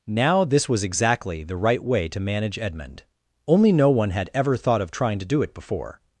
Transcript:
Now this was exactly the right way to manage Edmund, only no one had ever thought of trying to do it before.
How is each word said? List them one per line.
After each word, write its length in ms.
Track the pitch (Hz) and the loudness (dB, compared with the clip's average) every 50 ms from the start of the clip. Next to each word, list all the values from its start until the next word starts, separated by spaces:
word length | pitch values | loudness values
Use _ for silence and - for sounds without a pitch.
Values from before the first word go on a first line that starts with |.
| _ | _
Now 360 | - 107 113 127 151 180 190 190 | -4 -2 0 0 2 2 2 2
this 240 | 135 139 143 - | 2 2 0 2
was 160 | - 123 104 101 | 2 -2 -2 -2
exactly 600 | 95 87 - 117 113 120 - - 95 85 80 78 | -2 -2 0 2 2 2 0 -2 -8 -8 -8 -8
the 120 | 80 92 | -8 -6
right 280 | 87 98 113 123 - - | -2 0 0 0 0 -2
way 240 | 123 127 104 82 80 | -2 -2 -2 -2 -4
to 100 | - 95 | -4 -4
manage 400 | 95 98 101 104 107 107 95 - | -4 -4 -2 -2 -4 -4 -6 -6
Edmund, 440 | 110 101 80 80 71 65 69 - _ _ _ _ _ _ _ _ _ | -8 -8 -8 -10 -14 -14 -16 -20 _ _ _ _ _ _ _ _ _
only 240 | - 160 196 220 220 | 2 4 6 6 6
no 180 | 185 151 139 143 | 6 6 6 6
one 200 | 139 117 107 101 | 4 4 2 0
had 200 | 87 101 92 - - | -2 -4 -4 -4 -4
ever 240 | 135 135 143 131 | -2 0 0 -2
thought 240 | 117 - 127 117 104 | 0 2 0 0 0
of 100 | 98 85 | 0 -4
trying 280 | - - 131 113 104 98 | -4 -4 -2 -2 -2 -4
to 60 | 95 | -4
do 160 | 92 139 151 | -2 -2 -2
it 120 | 113 - _ | -2 -4 _
before. 480 | - - - 107 82 57 57 - _ _ _ _ _ | -18 -8 -8 -6 -6 -6 -10 -14 _ _ _ _ _